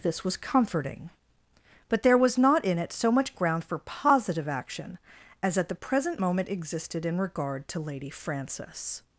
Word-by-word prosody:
This 165 Hz, -2 st, -2 dB
was 185 Hz, 0 st, -1 dB
comforting. 170 Hz, -, 0 dB, 0.8 s
But 225 Hz, -2 st, +1 dB
there 250 Hz, -1 st, +8 dB
was 255 Hz, -1 st, +4 dB
not 275 Hz, +5 st, +6 dB
in 180 Hz, -2 st, +1 dB
it 170 Hz, -, -4 dB
so 230 Hz, -, +2 dB
much 265 Hz, +2 st, +2 dB
ground 165 Hz, -2 st, 0 dB
for 165 Hz, +2 st, -5 dB
positive 180 Hz, -, +2 dB
action 145 Hz, +7 st, -6 dB, 0.5 s
as 190 Hz, -1 st, +1 dB
at 180 Hz, -2 st, +1 dB
the 190 Hz, -, -4 dB
present 275 Hz, -, -1 dB
moment 185 Hz, 0 st, 0 dB
existed 165 Hz, -2 st, -5 dB
in 170 Hz, +1 st, -1 dB
regard 145 Hz, -8 st, -4 dB
to 170 Hz, -, -4 dB
Lady 140 Hz, -3 st, -8 dB
Frances. 140 Hz, -3 st, -7 dB
180 Hz, 170 wpm, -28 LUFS, 160-230 Hz, 0.8 s, there